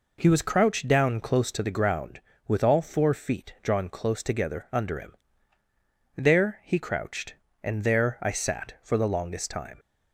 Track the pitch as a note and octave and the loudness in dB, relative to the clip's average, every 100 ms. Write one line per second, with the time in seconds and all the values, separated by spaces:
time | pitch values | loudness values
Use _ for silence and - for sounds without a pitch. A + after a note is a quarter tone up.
0 | _ _ E3+ D#3+ - F#3 A3 - B2+ C#3 | _ _ 4 4 2 2 2 0 2 2
1 | C3+ A2+ - B2+ A#2+ - G#2 F#2+ G#2 E2 | 4 0 0 0 0 -4 -4 0 0 0
2 | C2 - _ _ - G#2 A2+ D3+ D#3 - | -6 -16 _ _ -2 2 4 2 0 0
3 | D3+ - - A#2 - - - G2+ F#2 - | 2 0 -4 -6 -6 -8 -2 -2 -2 -4
4 | A2+ A2 - A2+ E2+ D#2 - B2 G2+ D2+ | -4 -2 -4 -2 -2 -6 -4 -4 -4 -8
5 | - _ _ _ _ _ _ _ _ _ | -10 _ _ _ _ _ _ _ _ _
6 | _ - C3+ E3 G3+ - - F3 - D2+ | _ 0 4 4 2 -4 -2 -2 -2 -6
7 | - - - - _ _ - A2 A2 A2+ | -6 -10 -12 -16 _ _ -4 0 2 4
8 | A#2+ - G#2+ - - - - - - A2 | 2 -2 -4 -2 -4 -6 -10 -18 -4 0
9 | G#2+ F2+ F2 F2+ - - B1+ - _ _ | 0 -2 -4 -8 -8 -8 -10 -18 _ _
10 | _ | _